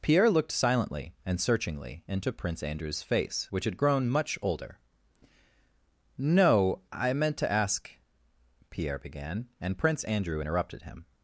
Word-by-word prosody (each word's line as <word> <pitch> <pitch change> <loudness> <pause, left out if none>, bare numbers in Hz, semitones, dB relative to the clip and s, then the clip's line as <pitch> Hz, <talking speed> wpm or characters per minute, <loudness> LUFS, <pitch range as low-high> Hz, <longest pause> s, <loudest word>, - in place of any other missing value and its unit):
Pierre 185 +9 +6
looked 160 -6 +2
silently 95 - +1
and 90 -1 -1
searchingly 85 - -1
into 95 -1 -2
Prince 85 -3 -6
Andrew's 75 +1 -4
face, - - -1
which 95 0 -3
had - - -2
grown 140 -3 +3
much 150 +3 +1
older. - - -4 1.4
"No, 130 - +5
I 125 +1 0
meant 150 +1 +1
to - - 0
ask..." 105 -1 +1 0.8
Pierre 70 -2 -4
began, 80 - -8
and 95 +1 -3
Prince 160 -1 +2
Andrew 95 -8 -2
interrupted 80 +4 -3
him. - - -15
100 Hz, 140 wpm, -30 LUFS, 80-135 Hz, 1.4 s, Pierre